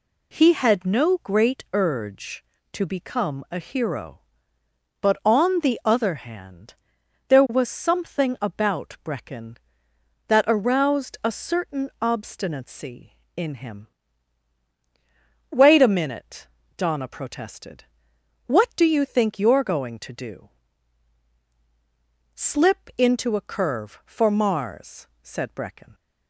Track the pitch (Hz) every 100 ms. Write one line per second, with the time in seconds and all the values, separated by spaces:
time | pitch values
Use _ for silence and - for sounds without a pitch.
0 | _ _ _ - 330 330 247 196 185 214
1 | 320 370 - 202 233 262 - 208 180 131
2 | 104 98 - - _ _ _ - 185 185
3 | - 254 175 139 - 180 - 262 226 127
4 | 82 73 _ _ _ _ _ _ _ _
5 | 202 196 214 240 359 370 294 233 - 240
6 | 208 151 120 107 95 87 104 _ _ _
7 | _ _ _ 262 269 240 247 - - 359
8 | 330 - 262 254 208 - 208 160 - -
9 | - 135 - 123 113 117 _ _ _ _
10 | _ _ _ 220 - 214 208 262 277 285
11 | 262 - 226 - - 349 359 277 269 _
12 | 233 233 - - 185 147 - - 139 120
13 | - _ _ - 160 127 120 101 110 _
14 | _ _ _ _ _ _ _ _ _ _
15 | _ _ _ _ _ 247 277 311 247 190
16 | 156 117 _ - - _ _ - 175 151
17 | 131 - 135 - 110 - - - _ _
18 | _ _ _ _ - 285 480 - 330 302
19 | 277 - 220 - 208 269 254 160 127 113
20 | - 120 120 82 - _ _ _ _ _
21 | _ _ _ _ _ _ _ _ _ _
22 | _ _ _ - - 294 349 392 - -
23 | 247 247 247 208 - - 170 120 107 -
24 | _ - 220 208 208 160 117 82 - -
25 | - _ - - 127 - 107 _ - -
26 | _ _